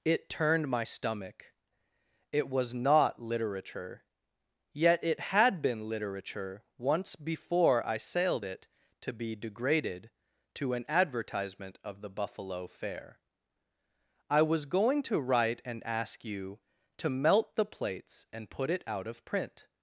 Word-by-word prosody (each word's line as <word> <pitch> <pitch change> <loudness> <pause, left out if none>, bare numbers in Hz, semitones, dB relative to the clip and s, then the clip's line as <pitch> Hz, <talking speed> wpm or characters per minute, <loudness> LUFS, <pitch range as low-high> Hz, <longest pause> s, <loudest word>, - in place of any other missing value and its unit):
It 165 +1 +2
turned 155 -1 +3
my 120 -3 0
stomach. 110 -4 -4 0.8
It 150 -1 +1
was 130 -2 0
not 135 +3 +5
literature; 110 -5 -5 0.7
yet 170 +3 +5
it 165 -1 +1
had 205 -2 +5
been 110 -4 -1
literature 100 -1 -5
once 155 +10 +1
before 160 -3 +2
I 110 - 0
sailed 175 - +1
it 95 -1 -8 0.3
to - - -5
be 115 -1 -5
degraded 115 - -1 0.4
to 130 -3 -1
an 120 -1 -3
advertisement 105 - 0
of 100 0 -10
the 105 - -8
Buffalo 95 -2 -6
Fair. - - -9 1.1
I 150 +1 +6
was 155 -1 +2
going 225 - +3
to 220 - 0
write 120 -3 +2
and 120 -2 -6
ask 115 -1 -1
you 100 -3 -7 0.4
to - - 0
melt 155 +12 +4
the 215 - +3
plates 95 - -6
and 110 -1 -10
put 135 +1 -3
it 180 +2 0
out 105 -2 -4
of 115 +1 -9
print. - - -4
120 Hz, 140 wpm, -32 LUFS, 105-155 Hz, 1.1 s, I